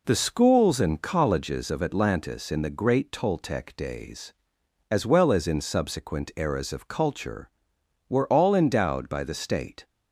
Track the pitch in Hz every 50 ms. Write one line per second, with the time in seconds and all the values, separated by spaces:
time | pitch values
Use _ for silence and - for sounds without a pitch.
0 | _ - 117 - - - _ - 240 254 262 247 226 190 139 123 104 82 78 -
1 | - - - 175 151 120 92 76 65 - 71 65 62 - 80 67 85 80 - 95
2 | 107 104 92 80 - 69 58 - - - 76 78 76 76 73 - 101 120 120 135
3 | 143 _ - - - 107 87 76 - - 73 64 - - - - 76 65 62 58
4 | 55 - 60 - - - _ _ _ _ _ _ _ _ _ _ _ _ 110 104
5 | - 110 147 180 185 147 110 87 80 85 78 73 - - - 95 76 - - 78
6 | - - 80 73 73 - - - 80 76 71 67 69 - 78 65 - _ - -
7 | 160 151 131 - - 64 53 53 - _ _ _ _ _ _ _ _ _ _ _
8 | _ _ 123 135 135 - 127 147 175 196 202 190 165 139 120 113 95 82 67 65
9 | 64 - 69 71 71 71 76 - - - - 78 64 - - - - _ _ _
10 | _ _